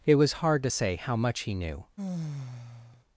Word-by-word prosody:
It 150 - +9
was 145 -1 +6
hard 155 -4 +2
to 130 - +1
say 95 -6 +1
how 120 +7 -3
much 120 +1 0
he 110 - -4
knew. 80 -6 -7
120 Hz, 170 wpm, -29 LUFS, 95-150 Hz, -, It